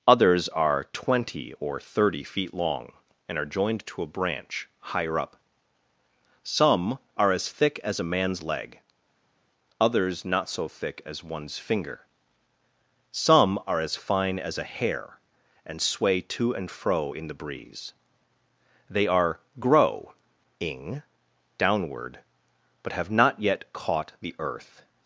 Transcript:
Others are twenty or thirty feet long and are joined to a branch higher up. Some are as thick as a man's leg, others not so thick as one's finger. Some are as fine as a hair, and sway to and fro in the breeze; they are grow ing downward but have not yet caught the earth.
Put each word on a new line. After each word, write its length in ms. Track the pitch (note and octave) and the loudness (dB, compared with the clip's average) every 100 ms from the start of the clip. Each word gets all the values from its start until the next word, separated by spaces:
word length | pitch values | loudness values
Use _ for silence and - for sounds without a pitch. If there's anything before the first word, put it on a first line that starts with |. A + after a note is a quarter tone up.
| - | 8
Others 420 | A#2+ G2 F2+ D#2+ | 8 8 6 2
are 380 | E2 D#2 C#2+ - | 0 2 0 -4
twenty 600 | - - B2+ A#2 D2+ A#1+ - | -8 0 0 -2 -8 -10 -8
or 200 | D2 C#2 | -6 -6
thirty 440 | - - G#2 D#2 | -4 2 2 2
feet 300 | - - F#2 | -6 -6 -6
long 400 | F2+ E2+ C#2 B1 _ _ _ - | -2 -2 -2 -8 _ _ _ -6
and 80 | E2 | -6
are 80 | |
joined 400 | D2 F#2+ G#2+ A2 | -4 -2 0 -2
to 160 | - - | -6 -8
a 60 | D#2+ | -8
branch 600 | F#2+ F2+ C#2 - - - _ | -2 -2 -2 -8 -12 -12 _
higher 400 | - F#2+ E2 D#2+ | -6 -4 -2 -2
up. 180 | C#2 _ _ _ _ _ _ _ _ _ _ _ | -4 _ _ _ _ _ _ _ _ _ _ _
Some 540 | - - D3+ G2+ F#2 C3+ _ - | -6 2 4 4 0 -4 _ 0
are 140 | G2+ | 2
as 180 | F#2 - | 2 -4
thick 340 | - D3 - | 0 0 2
as 160 | G#2 G2+ | -6 -4
a 100 | F2 | -2
man's 340 | F2+ F#2+ F#2 | 0 0 -2
leg, 360 | D#2+ C#2+ A#1 - _ _ _ _ _ _ _ _ _ _ | -4 -6 -6 -18 _ _ _ _ _ _ _ _ _ _
others 440 | A#2 A#2 F#2 F2 | 2 4 0 -2
not 240 | F#2 F#2 E2 | 0 -2 -2
so 180 | - D#2+ | -6 -6
thick 340 | - D#2 - - | -6 -8 -8 -12
as 160 | D#2 | -12
one's 360 | D#2+ D#2 D2 - | -10 -10 -8 -12
finger. 480 | - G#2+ D2 - _ _ _ _ _ _ _ _ _ _ _ | -2 -2 -2 -12 _ _ _ _ _ _ _ _ _ _ _
Some 460 | - - D#3 F#2+ G2 - | -2 6 6 6 2 -2
are 100 | E2+ | -2
as 160 | D#2+ | -2
fine 440 | - - G2 F#2+ F#2+ | -6 -2 0 0 -2
as 200 | E2+ D#2+ | -6 -8
a 60 | |
hair, 540 | D2 - A#2 C#2+ - - _ _ _ _ | -10 -4 -4 -4 -8 -20 _ _ _ _
and 160 | - D#2+ | -14 -6
sway 400 | - - G2+ F#2 | -6 0 2 2
to 320 | - - A#2+ | -2 -2 -2
and 160 | G2 F2+ | -2 -8
fro 440 | - G#2+ F2 D2 | -4 0 0 0
in 160 | C2 D#2+ | -6 -10
the 80 | |
breeze; 580 | C#2+ D2+ C2+ A1+ G1+ - _ _ _ _ _ _ _ _ _ _ | -10 -10 -10 -14 -16 -16 _ _ _ _ _ _ _ _ _ _
they 160 | G2 | 0
are 360 | G2+ F2+ F2 D#2+ _ B2+ | 4 4 2 -2 _ -4
grow 560 | A#2+ D3+ F2 G#1 - _ _ _ _ _ | 4 6 6 0 -12 _ _ _ _ _
ing 440 | E2+ C2 C#2+ C#3 _ _ _ _ _ - | -6 -6 -8 -10 _ _ _ _ _ 0
downward 640 | F#2+ G#2 D#2+ B1+ B1 B1+ _ _ _ _ _ _ | 2 2 -2 -8 -12 -16 _ _ _ _ _ _
but 120 | - | -8
have 180 | F2+ F2+ | -6 0
not 280 | A2 C3 - | 4 4 4
yet 320 | G#2 F#2+ - | 0 0 -4
caught 400 | - - D#2+ D#2 _ | -8 -2 -2 -2 _
the 140 | E2+ - | -12 -6
earth. 420 | D2+ A#1+ - - _ _ | -6 -6 -14 -20 _ _